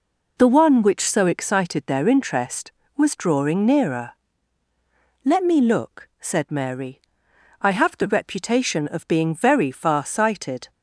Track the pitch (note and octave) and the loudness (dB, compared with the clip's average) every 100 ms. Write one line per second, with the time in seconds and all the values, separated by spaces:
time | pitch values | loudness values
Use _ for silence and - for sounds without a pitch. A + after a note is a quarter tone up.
0 | _ _ _ - B3 C#4 D#4+ B3+ G3+ - | _ _ _ 2 4 6 6 6 4 0
1 | - A3 F3+ - - G3 F3 - - C3+ | -2 0 0 0 -2 -2 -2 -6 -4 -2
2 | E3+ C4+ - C3 B2 - - _ _ - | 2 2 0 -4 -4 -10 -14 _ _ -2
3 | D4 - F#3 C#3 C#3+ F3+ G#3+ D4 G3 B2 | -2 0 0 0 0 0 2 2 0 -4
4 | A#2+ _ _ _ _ _ _ _ _ _ | -10 _ _ _ _ _ _ _ _ _
5 | _ _ C4 F#4 F4 D#4+ A#3 F#3 A2+ - | _ _ -2 0 2 2 2 0 -4 -16
6 | - _ - F3 D3 D3 C3 B2+ C3 C3+ | -20 _ -6 -4 -4 -4 -4 -6 -10 -14
7 | _ _ _ _ _ _ G3+ F#3+ E4+ - | _ _ _ _ _ _ -2 0 -2 -2
8 | - G#3 - G3 - A#3+ A#3+ E3 D3 D#3+ | -2 -2 -4 -10 -2 -2 -2 -4 -6 -8
9 | - D#3+ D#3+ D#3 A#3+ D4 C#3+ - F3 D3 | -2 -2 0 0 2 2 0 -2 -2 -2
10 | C3+ - A3 G3+ - B2+ - _ | -4 -2 -2 -2 -10 -10 -12 _